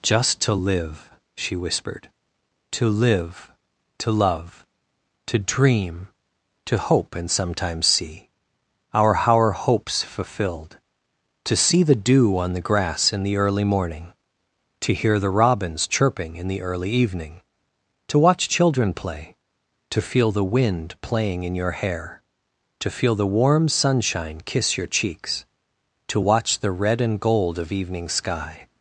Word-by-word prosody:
"Just 115 +4 +3
to 105 - +2
live," 85 -6 -3 0.3
she 90 - -4
whispered, 90 -1 -5 0.6
"to 115 - 0
live, 105 -6 0 0.5
to 115 - -2
love, 90 -5 -1 0.6
to - - 0
dream, 100 -5 +1 0.6
to - - -1
hope - - 0
and 85 0 -7
sometimes 85 -3 -1
see 80 0 +2 0.6
our 105 -1 +4
our 115 -2 +5
hopes 95 - 0
fulfilled! 85 -6 -7 0.7
To - - 0
see 180 +1 +5
the 140 -8 +4
dew 120 -3 +4
on 90 0 -2
the 90 - -5
grass 95 -4 +2
in 100 -2 -4
the 100 +1 -1
early 100 0 +1
morning, 90 -4 -3 0.7
to - - 0
hear 105 -2 +1
the 100 0 -1
robins 100 -6 +2
chirping 95 -11 0
in 90 +2 -8
the 95 0 -4
early 90 +1 -5
evening, 90 -9 -2 0.7
to 150 - +2
watch 175 +4 +5
children 130 - +2
play, - - -10 0.6
to - - 0
feel 120 -3 +1
the 100 -2 -1
wind 95 -8 -1
playing 105 -7 -3
in 90 +1 -5
your 90 0 -3
hair, - - -6 0.6
to - - -4
feel 120 -3 0
the 105 -1 0
warm 135 +11 +3
sunshine 95 - 0
kiss - - 0
your - - -4
cheeks, - - -2 0.6
to 105 - -1
watch 105 +3 +2
the 105 - -2
red 105 +6 0
and 110 -4 0
gold 100 -6 0
of 85 +2 -6
evening 90 -3 -6
sky. - - -4
100 Hz, 145 wpm, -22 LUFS, 90-115 Hz, 0.7 s, our